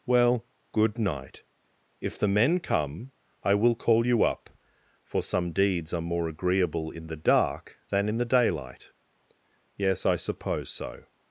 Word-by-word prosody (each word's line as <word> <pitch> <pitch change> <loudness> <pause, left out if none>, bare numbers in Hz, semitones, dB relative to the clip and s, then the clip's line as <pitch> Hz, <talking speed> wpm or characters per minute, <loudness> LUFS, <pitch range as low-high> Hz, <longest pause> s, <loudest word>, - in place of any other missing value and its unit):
"Well, 120 -1 +3 0.3
good 110 +1 +2
night. 105 -6 -3 0.6
If - - -5
the 105 - +1
men 115 - +3
come, 80 - -2 0.3
I 100 - +3
will 115 +4 +4
call 115 0 +3
you 120 -2 +4
up, - - -1 0.5
for - - -2
some 90 -1 -1
deeds 90 -3 +1
are 85 - -1
more 85 0 -1
agreeable 85 -1 0
in 80 -1 -10
the 80 - -5
dark 80 - +1
than 100 +1 +1
in 110 - -1
the 120 - +1
daylight." 120 - 0 0.9
"Yes, 95 -2 0
I - - +4
suppose - - -3
so." - - -7
100 Hz, 155 wpm, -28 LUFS, 85-115 Hz, 0.9 s, will